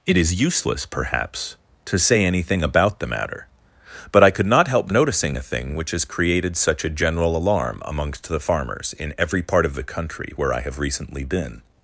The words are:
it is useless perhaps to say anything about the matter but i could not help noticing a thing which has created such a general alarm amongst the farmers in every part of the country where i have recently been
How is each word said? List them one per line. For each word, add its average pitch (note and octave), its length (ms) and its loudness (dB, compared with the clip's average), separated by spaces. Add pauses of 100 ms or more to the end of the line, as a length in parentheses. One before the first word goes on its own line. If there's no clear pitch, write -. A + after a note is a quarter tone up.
it F#2 100 4
is F2 240 2
useless - 460 0
perhaps - 680 -4 (280)
to G2 140 0
say G#2+ 260 4
anything F2+ 380 0
about E2 340 2
the - 100 -6
matter G#1+ 380 -8 (680)
but G2+ 100 10
i G2 80 10
could F#2+ 160 0
not C3+ 220 4
help B2 240 0
noticing A2 440 2
a B1 60 -4
thing B1+ 340 -6
which D#2 140 -4
has E2+ 160 -2
created F2 500 0
such - 300 0
a D#2 60 -2
general E2 440 0
alarm D#2+ 480 0
amongst D2 460 -6
the D#2 100 -2
farmers C#2+ 600 -4
in D2 180 -8
every F2 240 0
part E2+ 240 2
of D2 80 -2
the C2+ 100 -6
country - 520 -8
where C#2 180 -2
i A#1+ 60 -2
have C2 220 -8
recently C#2+ 420 -6
been C2+ 380 -4 (240)